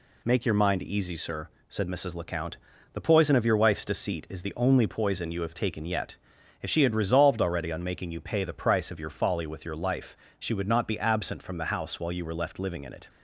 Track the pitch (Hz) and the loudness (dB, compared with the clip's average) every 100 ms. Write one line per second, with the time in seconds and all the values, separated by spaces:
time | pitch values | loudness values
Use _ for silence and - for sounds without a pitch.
0 | _ _ 113 123 117 104 104 95 85 101 | _ _ 0 2 2 4 4 2 0 -2
1 | 90 82 - 78 78 _ _ - 90 90 | -2 -4 -6 -8 -10 _ _ -4 -2 -2
2 | 90 82 82 82 82 - _ - _ - | -4 -6 -6 -6 -6 -10 _ -20 _ -6
3 | - 160 147 135 113 107 110 104 - 101 | 4 6 6 4 4 4 4 4 -2 -2
4 | - 85 - 95 98 - 123 131 107 - | -2 -4 -6 -8 -6 0 4 4 4 0
5 | 104 92 85 85 82 - 101 82 82 85 | 0 0 -2 -4 -4 -2 -2 -2 -4 -4
6 | - - _ _ _ _ 98 160 131 110 | -4 -12 _ _ _ _ 0 4 4 4
7 | 98 127 143 117 90 85 82 80 90 90 | 4 6 6 4 0 0 -2 -4 -4 -4
8 | 90 82 - 107 95 80 120 98 - 85 | -6 -6 -4 -2 -2 -2 0 0 0 -6
9 | 78 - 104 85 80 76 82 78 92 78 | -10 -2 0 0 -4 -8 -8 -4 -2 -4
10 | - - - _ - 101 98 117 113 110 | -8 -20 -20 _ -4 -2 0 0 0 -2
11 | 110 110 - 82 - 87 80 95 80 - | 0 0 0 -4 -8 -6 -4 -4 -6 -6
12 | 85 87 80 82 80 - 95 85 67 50 | -4 -4 -4 -4 -4 -4 -6 -6 -10 -14
13 | - _ | -18 _